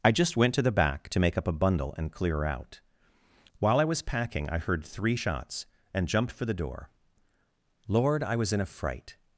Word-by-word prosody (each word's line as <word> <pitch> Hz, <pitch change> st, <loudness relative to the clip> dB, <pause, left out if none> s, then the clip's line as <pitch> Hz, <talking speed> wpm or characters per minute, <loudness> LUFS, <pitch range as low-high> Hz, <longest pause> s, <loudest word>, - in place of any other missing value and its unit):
I 110 Hz, -, +9 dB
just 175 Hz, +8 st, +3 dB
went 120 Hz, +2 st, +5 dB
to 140 Hz, -, +3 dB
the 130 Hz, -, +4 dB
back 75 Hz, -, +2 dB
to -, -, 0 dB
make 85 Hz, -1 st, +3 dB
up -, -, -1 dB
a 90 Hz, -3 st, 0 dB
bundle 80 Hz, -5 st, +1 dB
and 80 Hz, -1 st, -5 dB
clear 85 Hz, -5 st, -1 dB
out. 75 Hz, -4 st, -5 dB, 0.8 s
While 105 Hz, +7 st, +5 dB
I 155 Hz, -, +6 dB
was 160 Hz, -1 st, 0 dB
packing 115 Hz, -, -3 dB
I 85 Hz, -, -2 dB
heard 85 Hz, -1 st, -2 dB
three 105 Hz, +9 st, -1 dB
shots, 120 Hz, -, -3 dB, 0.3 s
and 95 Hz, -2 st, 0 dB
jumped 110 Hz, +2 st, +1 dB
for 125 Hz, -, -6 dB
the 110 Hz, -, -1 dB
door. 80 Hz, -9 st, -7 dB, 1.0 s
Lord 140 Hz, +8 st, +3 dB
I 115 Hz, -5 st, -1 dB
was 110 Hz, -3 st, +1 dB
in 105 Hz, -, +2 dB
a -, -, -1 dB
fright." -, -, -8 dB
100 Hz, 210 wpm, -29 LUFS, 80-120 Hz, 1.0 s, I